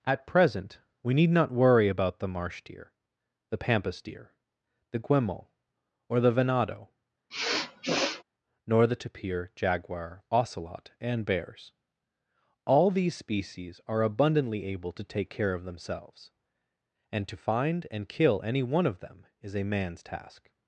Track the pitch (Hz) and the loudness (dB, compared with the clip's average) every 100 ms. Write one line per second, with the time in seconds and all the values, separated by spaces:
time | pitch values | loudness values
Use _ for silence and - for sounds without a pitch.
0 | - 135 - 180 170 - 98 - _ _ | -2 -4 0 4 4 2 -8 -18 _ _
1 | 120 135 170 170 156 123 127 120 104 95 | 0 4 6 4 2 6 6 8 6 4
2 | 92 - 95 90 87 - - 92 - _ | 0 -2 -6 -4 -6 -8 -16 -18 -18 _
3 | _ _ _ _ _ 107 - 110 95 - | _ _ _ _ _ -6 0 0 0 -8
4 | - - - _ _ _ _ _ _ 120 | -14 -16 -20 _ _ _ _ _ _ -10
5 | - 143 113 87 - _ _ _ _ _ | 0 2 2 -6 -12 _ _ _ _ _
6 | _ 123 123 117 131 127 113 104 107 _ | _ 4 4 4 2 0 -2 -4 -16 _
7 | _ _ _ - - - - - - - | _ _ _ -6 -4 -4 -6 -8 -2 0
8 | - - _ _ _ _ - 113 117 120 | 0 -4 _ _ _ _ 0 4 4 0
9 | - - 98 90 87 - 95 90 - 87 | -8 -10 -6 -6 -8 -2 0 0 -4 -10
10 | 85 90 _ 117 123 - 82 - - _ | -10 -14 _ 0 0 -8 -12 -14 -18 _
11 | 123 120 104 92 - - - _ _ _ | -6 -4 0 -2 -2 -16 -20 _ _ _
12 | _ _ _ _ _ _ - 135 190 185 | _ _ _ _ _ _ 2 4 4 2
13 | 180 - - 104 90 - 90 - - 110 | 0 -4 -4 -4 -4 -12 -14 -14 -4 0
14 | 110 107 147 151 127 107 95 95 87 - | 0 2 2 2 0 -6 -6 -6 -8 -10
15 | 104 104 95 - 101 90 90 87 - 85 | -6 -6 -6 -2 -2 -2 -8 -12 -10 -10
16 | - _ - _ _ _ _ _ _ _ | -10 _ -20 _ _ _ _ _ _ _
17 | _ 110 98 - - 113 147 170 - 107 | _ -6 -6 -8 -4 -2 -2 -4 -6 -10
18 | 98 - 160 101 107 135 120 156 165 92 | -10 2 2 4 -2 -2 -2 0 0 -4
19 | - 92 _ _ 104 98 98 101 90 85 | -16 -20 _ _ -8 -4 -2 -2 -4 -8
20 | - - - - _ _ | -12 -12 -12 -20 _ _